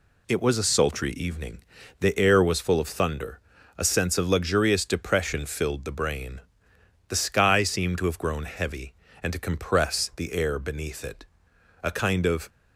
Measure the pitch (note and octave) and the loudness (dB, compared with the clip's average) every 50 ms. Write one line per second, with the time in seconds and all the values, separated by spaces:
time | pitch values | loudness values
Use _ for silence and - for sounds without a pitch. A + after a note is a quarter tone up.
0 | _ _ _ _ _ - A#2+ - - B2 B2 A2+ G2+ - - - D2 D2 - - | _ _ _ _ _ -4 -2 2 2 2 2 2 0 2 4 4 4 4 2 -2
1 | D2 C#2 - - E2+ F2 D#2+ D#2 C#2 A#1 G#1+ - _ _ - - - - - _ | -4 -4 -4 -4 -4 -4 -4 -6 -8 -10 -12 -14 _ _ -20 -20 -20 -20 -6 _
2 | - G2 - - G2 G2 G2 G2 F2+ E2+ E2+ - - - F2+ D#2+ D2+ - - - | 0 2 2 4 6 8 8 8 6 6 2 0 2 2 2 2 2 -2 -2 -2
3 | F#2 E2 D2+ C#2 - - - - _ _ _ - - - _ - - - - A2 | 0 0 0 -6 -8 -10 -10 -16 _ _ _ -20 -20 -20 _ -4 -2 0 2 2
4 | F#2 F2+ - - F2 F2+ F#2+ F#2 F2 E2 F#2 G#2 G#2+ A2 G#2 F2+ - - F#2+ F2 | 0 2 0 0 2 2 2 2 2 2 2 4 4 4 2 2 2 -2 -2 -4
5 | - - G#2+ F#2+ F2+ - - D2 C#2+ - - - D#2 D2 C#2+ C#2 C#2 D#2 C#2+ D2+ | 0 0 0 0 0 -2 -4 -6 -6 -6 -4 -2 -2 -2 -2 -4 -8 -8 -6 -4
6 | D#2 D#2 D2 C2+ B1+ B1 C2 B1+ - _ _ _ _ _ _ _ _ _ _ _ | -4 -4 -4 -6 -10 -12 -14 -16 -18 _ _ _ _ _ _ _ _ _ _ _
7 | _ _ F#2+ F#2 - - - G#2 G2 G2 G2 G#2 G#2 - - G2+ F2+ F2+ F2 F2 | _ _ -4 -4 -4 0 2 2 4 4 4 2 2 0 -2 -2 -2 -2 -2 0
8 | F#2+ F2 D#2+ - - D#2+ D#2 D2+ D2 - - - E2+ D2 C#2+ C2+ C2 C2+ _ _ | -2 -2 -2 -2 -4 -4 -4 -4 -6 -8 -6 -6 -6 -6 -4 -8 -12 -14 _ _
9 | _ _ - - - F2 F2 F2 - - E2+ D2+ - - G2 F2 D2+ - - - | _ _ -18 -8 -6 -6 -6 -4 -4 -4 -4 -4 -2 2 2 2 2 2 -2 -4
10 | - - - - E2 - D#2 F2 D#2+ D2+ C#2+ C2+ C#2 E2+ D2+ D2+ D#2 D2+ C#2+ - | -4 -6 -6 -8 -8 -4 -2 -2 -2 -2 -2 -4 -6 -6 -6 -6 -8 -8 -8 -10
11 | - B1 G#1 - - _ _ _ _ _ _ _ _ _ _ _ - E2+ - - | -12 -12 -14 -14 -20 _ _ _ _ _ _ _ _ _ _ _ -6 -6 -4 -2
12 | - G2 F#2+ F#2 F2 F2 E2 D#2+ - - _ _ _ _ _ | 0 0 2 2 2 2 0 0 -4 -10 _ _ _ _ _